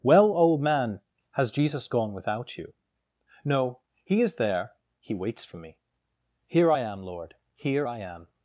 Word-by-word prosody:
"Well, 205 - +9
old 165 -7 +4
man, 135 -9 +1 0.3
has 135 -5 0
Jesus 145 -1 0
gone 110 -3 -1
without 105 +5 -6
you?" - - -13 0.7
"No... 130 -3 0 0.2
He 205 +5 +2
is 230 -7 +2
there.... - - -1 0.3
He - - -7
waits - - -3
for - - -16
me. 80 -2 -17 0.7
Here 165 -1 +5
I 155 - +4
am, 105 -5 -6
Lord, 90 -3 -11 0.2
here 145 -1 -1
I 120 -1 -6
am." 85 -4 -12
125 Hz, 165 wpm, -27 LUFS, 100-150 Hz, 0.7 s, Well